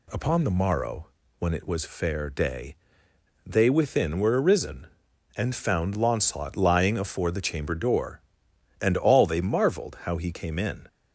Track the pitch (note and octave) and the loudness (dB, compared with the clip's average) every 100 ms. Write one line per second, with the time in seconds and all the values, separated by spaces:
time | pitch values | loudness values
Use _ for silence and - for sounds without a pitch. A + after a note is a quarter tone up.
0 | - - C#3 E3+ C3+ F#2 F#2+ D2 A#1 A#1 | -8 -6 0 0 2 2 2 0 -2 -8
1 | - _ _ _ F2 E2 - E2+ - - | -12 _ _ _ -2 -2 -2 -4 -6 -4
2 | E2+ D2+ D2 C#2 D2 B1+ C2 - _ _ | -4 -2 -6 -2 -2 -2 -12 -16 _ _
3 | _ _ _ _ - A2 A#2+ D3 D3 - | _ _ _ _ -2 4 4 4 0 0
4 | E2 E2+ G#2+ B2+ D#3 G3 F2 C2 D#2 _ | 0 0 2 2 2 2 0 -10 -16 _
5 | _ _ _ - A#2+ B2 - F2 E2+ G#2 | _ _ _ -4 -4 -2 0 0 0 0
6 | A#2 A2+ - - D2 - F2+ F2+ F#2+ A2+ | 0 2 -2 -4 -8 0 4 4 4 0
7 | G#2 - F2 F#2 - D#2 D2 E2 A#2+ G2+ | -4 -2 -2 -2 -4 -4 -4 -2 0 0
8 | B1+ - _ _ _ _ _ _ G2 F2+ | -2 -12 _ _ _ _ _ _ 0 2
9 | A2 C3 F#2 E2 F#2+ E3 G#3 E2 - - | 6 6 6 2 0 2 0 0 -12 -10
10 | - E2+ E2+ - E2+ D#2+ G2+ - - _ | -6 -2 -4 -6 -6 -4 -4 -6 -16 _
11 | _ | _